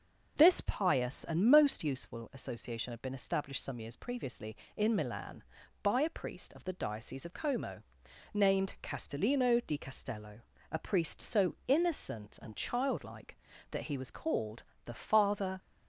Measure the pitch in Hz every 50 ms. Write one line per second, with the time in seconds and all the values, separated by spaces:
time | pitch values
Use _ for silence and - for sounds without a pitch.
0 | _ _ _ _ _ _ _ - 294 359 - - - - - - 202 180 151 127
1 | 123 123 - - - - 156 165 196 233 277 302 302 277 - - - 147 135 -
2 | - - - 117 117 - - - - - 120 113 - - 117 113 - 127 120 113
3 | - 131 131 131 - - 175 156 - - 135 - - - 123 120 110 113 - -
4 | - - 247 240 - 123 - - 110 110 110 - - - - - 208 226 226 190
5 | 143 123 107 104 104 95 107 110 - - - - - - _ _ _ 202 220 254
6 | 294 330 - - - 139 - 180 - - - - - 185 180 - - 107 104 113
7 | - - - 135 - 175 _ - - 294 269 196 127 101 95 104 - _ _ _
8 | - - - - - - - 208 208 196 196 190 190 190 - - - - - 131
9 | - - - 143 175 247 285 269 254 247 240 240 - - 156 - - 139 - -
10 | - - 113 107 107 107 104 113 - _ _ - - _ - 160 - - - 180
11 | 160 - - - - - - 220 185 143 - _ _ - 269 330 349 349 - -
12 | - - 123 107 104 104 - - 110 117 107 - - - - 247 262 277 226 -
13 | - 107 110 110 - - - _ _ - - - - _ - - 127 - 147 127
14 | 131 - - - - 320 294 135 110 107 110 - - _ _ _ _ - 117 -
15 | - - - 220 208 202 208 - 196 185 190 185 _ _ _ _ _